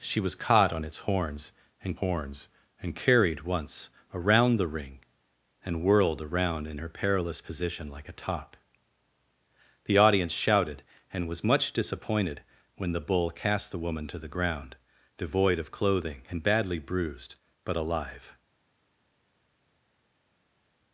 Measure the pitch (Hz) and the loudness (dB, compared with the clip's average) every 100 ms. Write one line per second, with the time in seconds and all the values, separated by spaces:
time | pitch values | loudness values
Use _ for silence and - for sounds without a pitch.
0 | - 110 92 - - 113 95 82 78 - | -2 -2 -2 -4 4 6 6 2 -6 -6
1 | - 95 80 73 - _ _ _ 95 85 | 0 0 0 -4 -12 _ _ _ -6 -2
2 | 92 87 71 71 - _ _ _ 90 76 | 0 -2 -4 -10 -16 _ _ _ -8 -2
3 | - 123 92 78 85 87 73 - - _ | 4 4 4 0 -2 -4 -4 -12 -14 _
4 | _ 92 87 110 123 113 85 78 69 67 | _ -2 4 6 6 2 0 -2 -8 -14
5 | _ _ _ _ _ _ 92 85 90 104 | _ _ _ _ _ _ -6 0 4 6
6 | 90 76 76 87 90 80 78 76 80 - | 4 0 -2 0 0 -2 -6 -8 -10 -4
7 | 98 98 85 80 - 80 87 - 78 71 | 0 0 -2 -6 -8 -6 -4 -4 -10 -12
8 | - - - 82 73 - _ _ _ _ | -14 -10 -6 -6 -8 -20 _ _ _ _
9 | _ _ _ _ _ _ _ _ - 101 | _ _ _ _ _ _ _ _ 4 8
10 | 107 101 87 - - 104 80 71 _ _ | 8 6 0 -2 2 2 2 -8 _ _
11 | _ 95 85 85 107 143 - - - - | _ -6 -4 -2 0 0 0 -2 -4 -6
12 | - 107 90 71 _ _ _ - 92 85 | -2 0 0 -4 _ _ _ -6 -4 -4
13 | 80 92 85 - 104 104 - 90 85 80 | 0 0 0 -2 -2 -2 -4 -6 -4 -4
14 | 76 85 78 85 87 78 67 - _ _ | -6 -10 -8 -2 -2 -2 -10 -20 _ _
15 | _ - 82 95 95 85 78 - 101 98 | _ -8 -2 2 2 2 -4 0 2 2
16 | 80 67 - 87 101 110 101 87 73 92 | -2 -10 -8 -2 2 0 0 -4 -4 -2
17 | 82 69 - - _ _ - 82 80 82 | -2 -6 -16 -20 _ _ -4 -4 -2 -4
18 | 73 - - - _ _ _ _ _ _ | -4 -12 -20 -20 _ _ _ _ _ _
19 | _ _ _ _ _ _ _ _ _ _ | _ _ _ _ _ _ _ _ _ _
20 | _ _ _ _ _ _ _ _ _ | _ _ _ _ _ _ _ _ _